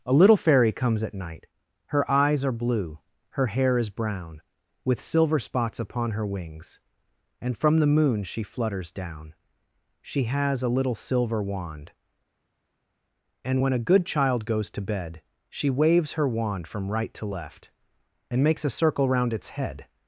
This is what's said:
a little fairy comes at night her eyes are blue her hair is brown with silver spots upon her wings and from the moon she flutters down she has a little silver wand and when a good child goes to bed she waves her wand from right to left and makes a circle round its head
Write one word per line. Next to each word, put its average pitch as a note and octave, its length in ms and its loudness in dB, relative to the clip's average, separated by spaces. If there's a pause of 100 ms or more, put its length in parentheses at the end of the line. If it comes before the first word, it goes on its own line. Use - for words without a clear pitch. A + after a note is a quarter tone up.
a B2+ 100 0
little F#3+ 240 8
fairy B2+ 340 4
comes A2 320 0
at G#2+ 100 -6
night E2+ 320 -8 (420)
her C#3+ 220 0
eyes C#3 340 2
are C#3 80 0
blue A2+ 480 -2 (320)
her C#3 160 0
hair B2+ 300 2
is A2+ 120 0
brown F#2 520 -6 (440)
with B2+ 160 0
silver D#3 400 2
spots A#2+ 400 -2
upon A#2 320 -4
her G#2+ 120 -2
wings E2+ 540 -8 (640)
and B2 160 -4
from D#3 220 4
the D3+ 80 4
moon D3 360 2
she G#2 220 -6
flutters G2+ 480 -4
down D#2 420 -10 (680)
she - 240 -2
has C#3 380 0
a B2 60 0
little B2+ 260 0
silver A#2 480 0
wand F2 480 -6 (1500)
and C3 180 0
when C3 120 2
a A#2+ 120 -2
good F3+ 200 4
child C3 400 0
goes G#2+ 260 -2
to A#2 100 -6
bed F#2 400 -6 (280)
she - 200 -2
waves D#3 440 2
her D3 160 0
wand G#2+ 400 -2
from G2 200 -4
right G#2+ 260 -2
to - 100 -6
left F2 460 -8 (600)
and B2 100 2
makes D3+ 220 2
a C#3+ 80 0
circle C#3+ 380 2
round B2 240 2
its - 180 -6
head D#2+ 380 -6 (180)